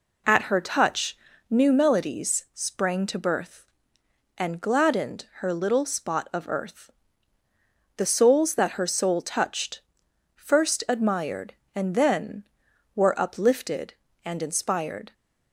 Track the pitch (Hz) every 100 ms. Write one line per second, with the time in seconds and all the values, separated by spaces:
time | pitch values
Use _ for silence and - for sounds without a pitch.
0 | _ _ - 214 - 190 175 285 214 -
1 | - - - _ _ 233 277 269 302 208
2 | 156 120 - - - - - - 185 185
3 | 196 196 180 160 175 - _ _ _ _
4 | _ _ _ - 175 170 208 254 320 233
5 | 127 - - - 185 170 190 247 285 -
6 | - 160 - 175 160 156 - - - _
7 | _ _ _ _ _ _ _ _ _ -
8 | 190 - 233 277 311 - 180 - 180 -
9 | 190 175 - - - - - - _ _
10 | _ _ _ _ - 285 320 - - 240
11 | 214 190 151 95 98 _ _ 202 190 185
12 | 294 175 - 202 - _ _ _ _ -
13 | 196 - 185 - 214 254 - 156 - _
14 | _ _ 170 170 151 - - 185 156 -
15 | - _ _ _ _